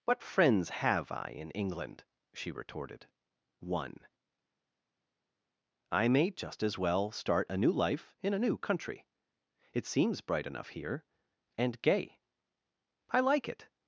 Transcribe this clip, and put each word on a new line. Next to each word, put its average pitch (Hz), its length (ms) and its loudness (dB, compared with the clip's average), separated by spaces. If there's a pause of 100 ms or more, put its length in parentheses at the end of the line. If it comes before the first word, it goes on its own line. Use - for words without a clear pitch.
"What 240 180 2
friends 113 460 4
have 101 420 0
I - 240 -8
in 78 160 -10
England?" 87 520 -6 (300)
she - 180 -8
retorted. 64 560 -10 (540)
"One! 87 440 -4 (1900)
I 104 160 4
may 143 220 6
just - 320 -8
as 107 160 0
well 95 340 2
start 92 360 0
a 95 80 -4
new 120 160 4
life 104 480 0
in 202 140 -2
a 196 40 -2
new 208 200 0
country. - 480 -6 (680)
It 120 140 -2
seems 190 340 2
bright 80 260 -2
enough 65 240 -10
here, 85 340 -6 (520)
and 120 260 -2
gay. - 380 0 (920)
I 247 100 2
like 262 280 0
it. - 200 -12 (200)